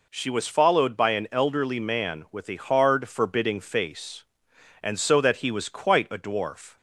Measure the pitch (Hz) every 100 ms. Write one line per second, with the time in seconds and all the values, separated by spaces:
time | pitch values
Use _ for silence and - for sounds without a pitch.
0 | _ - 131 123 - - 156 175 131 113
1 | 113 110 107 127 143 143 135 123 110 117
2 | 95 78 78 104 - 92 - 135 135 139
3 | - - 107 120 110 104 - 117 85 76
4 | - - _ _ _ _ - _ 107 104
5 | - 147 135 117 131 107 - - - 180
6 | 107 101 101 101 82 64 - _